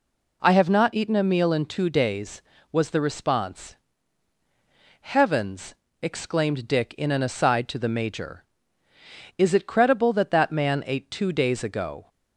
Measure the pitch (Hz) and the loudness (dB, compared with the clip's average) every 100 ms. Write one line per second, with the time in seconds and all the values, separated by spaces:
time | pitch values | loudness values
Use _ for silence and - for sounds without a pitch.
0 | _ _ _ _ 170 185 175 202 233 214 | _ _ _ _ 4 4 4 2 2 0
1 | 214 214 196 180 170 156 151 - 180 151 | 0 0 2 2 2 0 -2 -2 0 2
2 | 117 101 104 - _ _ _ 160 156 160 | 0 -2 -8 -14 _ _ _ -2 0 -2
3 | 147 - - 127 92 92 - - _ _ | -2 -4 -2 0 -2 -12 -20 -20 _ _
4 | _ _ _ _ _ _ _ _ _ _ | _ _ _ _ _ _ _ _ _ _
5 | - 277 262 139 98 95 - - _ _ | -2 2 4 2 -2 -10 -16 -20 _ _
6 | 165 - - 165 151 143 117 135 117 - | -8 -8 -4 0 0 -2 0 0 0 -4
7 | 147 139 127 - 143 120 123 123 117 117 | -2 0 -2 0 2 2 -2 -4 -4 -2
8 | 113 - 78 87 _ _ _ _ _ _ | -4 -6 -12 -14 _ _ _ _ _ _
9 | - - - - 185 190 - 220 247 240 | -20 -20 -18 0 2 2 2 2 4 4
10 | 233 208 190 165 - 156 143 139 - 135 | 2 0 2 2 2 0 0 -2 -2 -6
11 | _ - 190 151 127 127 110 101 85 73 | _ -4 -2 0 0 0 -4 -6 -6 -10
12 | - _ _ | -18 _ _